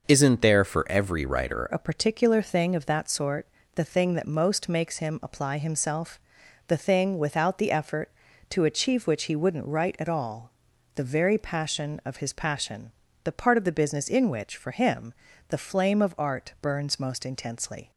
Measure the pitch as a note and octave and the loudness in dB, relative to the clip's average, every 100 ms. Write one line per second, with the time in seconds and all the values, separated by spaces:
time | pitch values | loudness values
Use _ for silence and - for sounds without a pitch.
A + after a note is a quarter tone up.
0 | - C#3 C#3+ A#2+ A2 G2+ F#2+ E2+ - G2 | 6 6 8 6 6 6 4 0 2 0
1 | F#2+ E2 C2+ B1+ B1+ A#1 A#1 - - - | 0 -2 0 -2 -2 -4 -4 -4 -4 -2
2 | A3 - A#3 A3 G3 F3 E3+ F3 C#3+ D#3 | -2 2 4 4 2 0 0 0 -2 -4
3 | - - C#3+ D3 - _ _ - D#3+ F#3 | -2 -4 -2 -4 -8 _ _ -4 0 0
4 | F3+ E3 - D#3 F3 G#3 - E3 E3 - | 2 0 -2 0 2 0 -2 -2 -2 -4
5 | D#3 D#3+ - - C#3 D3 D#3 D3+ D#3+ D3+ | -4 -6 -10 -6 -4 -2 -2 -2 -2 -2
6 | E3 - _ _ - _ - E3 - F#3 | -6 -12 _ _ -20 _ -2 0 4 2
7 | F#3+ F#3 D3+ D#3+ E3+ F#3+ - D3+ - D3+ | 2 0 0 2 0 0 0 0 -2 -6
8 | - _ _ _ _ - D#3 - - B3+ | -8 _ _ _ _ 2 2 2 0 0
9 | - D3+ - D3+ F#3 D#3+ - D#3 F3+ - | 0 -2 0 0 0 0 -4 -2 -2 -4
10 | E3 E3 A#2+ A2 A#2 _ _ _ _ - | -4 -2 -4 -8 -16 _ _ _ _ -6
11 | B2+ D3+ F3+ G#3+ - E3 D#3 - D3 D3+ | -2 2 2 2 0 -4 -4 -4 -6 -6
12 | - - C#3 - D#3+ C#3+ - G#2+ A2+ _ | -10 -8 -8 -4 -4 -4 -6 -10 -14 _
13 | _ _ - - B3 A#3 F3+ D#3+ D3 D3 | _ _ -8 0 2 4 2 0 0 0
14 | - A3+ A#3+ A#2 G2+ - - - A#3+ A#2+ | 0 2 2 -2 -8 -10 -10 0 0 0
15 | A#2 - _ - _ D3+ - F#3+ F#3+ G#3 | -8 -18 _ -20 _ -6 -2 0 2 4
16 | G3+ E3 C#3+ B2+ - - D3 C#3+ C#3+ - | 2 0 -4 -4 -10 -6 -4 -2 -4 -4
17 | C3 B2+ B2+ C3 A#2+ A#2 - G#2+ - | -4 -6 -8 -8 -10 -8 -10 -12 -16